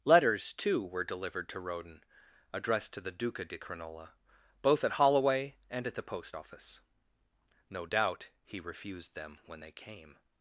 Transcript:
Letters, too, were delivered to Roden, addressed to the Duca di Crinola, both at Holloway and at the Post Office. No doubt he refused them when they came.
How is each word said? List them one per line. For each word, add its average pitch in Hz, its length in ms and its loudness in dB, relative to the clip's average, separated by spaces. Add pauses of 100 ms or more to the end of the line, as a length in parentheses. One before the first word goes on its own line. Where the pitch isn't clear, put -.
Letters, 135 500 6
too, 170 300 0
were 90 200 -4
delivered 92 460 -4
to 98 100 -8
Roden, 85 440 -8 (480)
addressed 104 420 0
to 101 80 -10
the 92 100 -8
Duca 98 340 -4
di 85 120 -10
Crinola, 82 520 -12 (520)
both 143 220 4
at 120 100 0
Holloway 139 640 4 (140)
and 127 160 -6
at 123 100 -6
the 120 80 -6
Post - 320 -8
Office. - 480 -12 (880)
No 90 160 -6
doubt 98 440 0 (160)
he 101 140 -10
refused 87 560 -10
them 76 300 -12
when 80 160 -12
they 78 120 -16
came. 82 460 -18 (240)